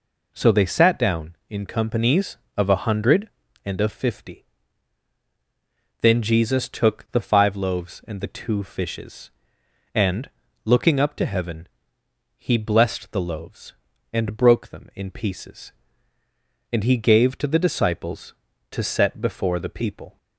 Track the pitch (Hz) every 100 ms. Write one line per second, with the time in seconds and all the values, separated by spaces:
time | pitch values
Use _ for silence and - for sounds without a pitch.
0 | _ _ _ - 120 104 95 - 175 -
1 | 110 85 80 - _ 104 101 117 113 113
2 | 117 160 196 - _ - 98 95 - 107
3 | 110 151 107 _ _ _ 101 95 107 -
4 | 123 - - 85 _ _ _ _ _ _
5 | _ _ _ _ _ _ _ _ _ _
6 | 117 117 110 113 113 131 - - 117 -
7 | - 120 - 101 104 98 95 90 87 -
8 | - 101 98 - - 104 98 - - -
9 | - - - _ _ _ _ _ _ 113
10 | 95 92 139 _ _ _ - 123 - 139
11 | 147 - 156 98 85 80 82 _ _ _
12 | _ _ _ _ - 117 107 107 117 -
13 | - 101 87 78 85 - - _ _ _
14 | _ 117 110 107 123 120 - - - -
15 | 98 - 107 90 - - - _ _ _
16 | _ _ _ _ _ _ _ 113 110 123
17 | 110 110 127 - 139 160 170 - 92 85
18 | 85 85 - _ _ _ _ - 107 -
19 | 101 - 113 - 95 87 87 - 113 -
20 | 82 _ _